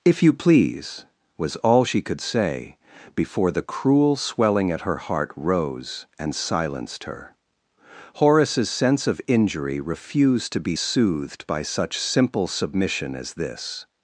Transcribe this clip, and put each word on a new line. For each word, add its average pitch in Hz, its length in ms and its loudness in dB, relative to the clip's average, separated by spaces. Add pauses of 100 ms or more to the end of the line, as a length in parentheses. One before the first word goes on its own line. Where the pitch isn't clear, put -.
"If 175 200 4
you 156 100 8
please," 92 720 2 (320)
was 78 200 -4
all 120 280 6
she 113 180 0
could 85 200 -6
say, 80 560 -4 (380)
before 87 360 0
the 82 120 -4
cruel 143 540 2
swelling 101 540 0
at 80 120 -4
her 82 160 -2
heart 76 380 -4
rose 71 720 -4 (140)
and 76 160 -4
silenced 71 680 -6
her. - 300 -14 (800)
Horace's 147 560 4
sense 135 380 2
of 104 180 -2
injury 82 540 2
refused 120 720 0
to 101 80 -2
be 82 160 -2
soothed 80 760 -2
by 76 160 -2
such - 340 -4
simple 123 500 0
submission 78 680 -4
as 64 200 -12
this. - 520 -10 (160)